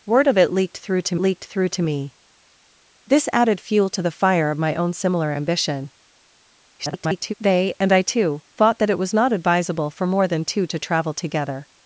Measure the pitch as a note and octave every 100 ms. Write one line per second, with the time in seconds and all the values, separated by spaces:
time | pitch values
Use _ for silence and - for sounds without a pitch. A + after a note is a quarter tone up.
0 | - A#3+ C#4+ G3 F3 F#3+ F#3+ - - F#3
1 | - E3+ F#3+ F#3 - G3 F#3 - E3 C#3+
2 | C#3 _ _ _ _ _ _ _ _ _
3 | - D4 - A#3 A3+ G3+ - G#3 G3 -
4 | E3+ - F#3+ F3+ D3+ D3+ D#3+ D3 F3 F3
5 | F#3 F3+ D3+ D3 D3 E3+ - C#3 C#3+ _
6 | _ _ _ _ _ _ _ _ D3 -
7 | D#3+ F#3 - G#3+ G3+ F3+ F#3+ - F#3+ F#3+
8 | F#3 A#3+ F3+ D3 _ - A3 A3+ G#3 F3+
9 | F#3 G#3+ B3 G#3 F3 F3 F3 D#3+ D3+ -
10 | F3+ F#3+ F#3 E3 D#3+ G#3 F3+ D#3+ - E3
11 | D#3+ D3 D#3+ D#3 C#3+ C3+ D3 _